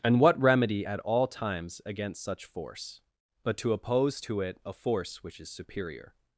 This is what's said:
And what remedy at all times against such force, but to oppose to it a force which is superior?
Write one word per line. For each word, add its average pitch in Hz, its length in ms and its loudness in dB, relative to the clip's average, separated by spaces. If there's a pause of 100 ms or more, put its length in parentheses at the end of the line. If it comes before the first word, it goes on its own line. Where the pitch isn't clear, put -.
And 120 160 6
what 156 220 6
remedy 123 460 4
at 101 160 -4
all 123 260 2
times 90 580 -6
against 101 380 -6
such - 220 -8
force, - 560 -12 (420)
but 110 160 -2
to 117 140 2
oppose 127 480 0
to 104 200 -4
it 92 240 -6
a 98 80 -10
force - 500 -4
which 85 180 -14
is 80 100 -14
superior? 85 640 -10 (240)